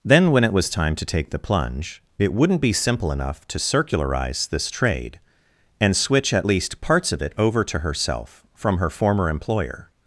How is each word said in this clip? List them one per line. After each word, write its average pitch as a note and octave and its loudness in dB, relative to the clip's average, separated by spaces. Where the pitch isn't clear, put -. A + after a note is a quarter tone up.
Then D#3+ 6
when B2+ 6
it A2 2
was F#2+ 2
time D#2 0
to - -8
take - -2
the - -6
plunge, C#2 -4
it G2 2
wouldn't D#3+ 2
be A#2+ 2
simple G#2+ -2
enough C#2 -6
to - -8
circularize C2+ -2
this - -4
trade B1 -4
and G2 4
switch - 2
at F#2+ 0
least G2 0
parts F3 0
of C#2 -4
it D2 -4
over A2 2
to E2 -4
herself C#2 -6
from F#2+ 0
her F2 0
former G2+ 0
employer. D#2 -4